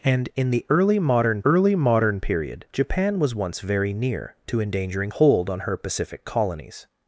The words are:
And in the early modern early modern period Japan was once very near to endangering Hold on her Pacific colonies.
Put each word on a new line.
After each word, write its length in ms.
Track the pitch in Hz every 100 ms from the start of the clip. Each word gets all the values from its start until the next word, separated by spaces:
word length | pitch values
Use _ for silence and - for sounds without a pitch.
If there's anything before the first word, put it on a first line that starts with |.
And 260 | 135 131 127
in 140 | - 127
the 160 | 120 -
early 280 | 156 196 208
modern 460 | 156 120 117 107
early 300 | 117 175 196
modern 480 | 196 135 113 110 101
period 440 | - 87 71 60 -
Japan 460 | - 135 - 196 202
was 160 | 143
once 240 | 113 92 -
very 340 | 95 101 101
near 440 | 101 127 90 55 _ -
to 140 | 117
endangering 500 | 104 98 95 95 101
Hold 380 | - 151 104 90
on 120 | 92
her 180 | - 95
Pacific 460 | 95 - 82 -
colonies. 640 | - 117 104 80 57 - - _